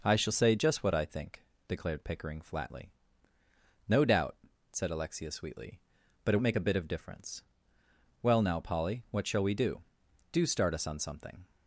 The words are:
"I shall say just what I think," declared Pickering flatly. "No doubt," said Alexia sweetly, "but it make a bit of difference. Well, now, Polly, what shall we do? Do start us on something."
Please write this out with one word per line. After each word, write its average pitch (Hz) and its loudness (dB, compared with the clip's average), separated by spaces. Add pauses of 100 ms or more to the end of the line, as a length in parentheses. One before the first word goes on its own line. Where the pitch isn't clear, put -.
"I 107 4
shall 107 0
say 113 6
just 151 2
what 92 2
I 78 2
think," - -10 (240)
declared 82 -4
Pickering 80 -6
flatly. 76 -8 (960)
"No 127 4
doubt," 95 2 (360)
said - -4
Alexia 80 -6
sweetly, - -10 (460)
"but 110 4
it 104 4
make 117 2
a 107 2
bit 95 2
of 82 -2
difference. - -10 (800)
Well, 117 6
now, 87 2
Polly, 92 -2
what 101 -2
shall 101 0
we 101 2
do? 98 0 (500)
Do 170 2
start 90 0
us 80 -6
on 76 -6
something." 80 -12 (220)